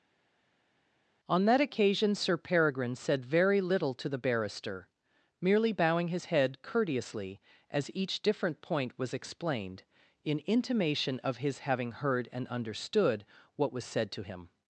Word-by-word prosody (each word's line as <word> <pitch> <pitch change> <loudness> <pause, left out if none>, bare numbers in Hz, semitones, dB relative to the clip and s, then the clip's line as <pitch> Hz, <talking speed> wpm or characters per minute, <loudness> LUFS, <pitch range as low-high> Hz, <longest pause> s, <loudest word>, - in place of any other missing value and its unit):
On 175 +3 +4
that 240 +5 +7
occasion 205 -6 +3
Sir 185 -2 +2
Peregrine 150 -8 +2
said 140 0 -1
very 180 +9 +5
little 180 -7 +1
to 155 - -6
the 140 -2 -4
barrister, 110 -7 -3 0.5
merely 210 +5 +4
bowing 170 -2 +2
his 175 -1 -4
head 130 0 +2
courteously 120 - -3 0.3
as 145 -2 -2
each 190 0 -2
different 195 -7 0
point 140 -8 -3
was 130 0 -4
explained, 125 - -5 0.4
in 150 -1 -1
intimation 195 - +1
of 135 -2 -2
his 135 +1 -3
having 125 -3 -1
heard 125 0 -1
and 125 0 -6
understood 120 - 0 0.3
what 145 -1 0
was 125 -2 -6
said 105 -4 -3
to 110 - -7
him. 90 -3 -13
145 Hz, 145 wpm, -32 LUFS, 125-185 Hz, 0.5 s, that